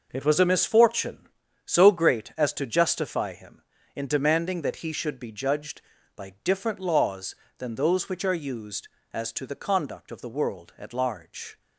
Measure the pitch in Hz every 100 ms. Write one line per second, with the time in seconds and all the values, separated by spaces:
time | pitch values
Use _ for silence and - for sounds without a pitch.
0 | _ 131 131 151 180 185 - 220 233 -
1 | 117 78 _ _ _ _ - - 196 165
2 | 160 117 - - 147 - 131 160 170 -
3 | 151 123 101 90 90 - _ _ _ -
4 | 139 147 147 160 170 180 135 - 165 156
5 | 156 131 120 107 135 151 151 - _ _
6 | _ - 98 98 - 190 233 185 185 156
7 | 113 98 95 - _ _ 123 113 151 180
8 | - 180 190 175 143 120 104 98 - _
9 | _ 113 113 - 127 139 - 196 147 90
10 | - 117 123 127 135 92 87 - 107 120
11 | 127 95 80 - - - _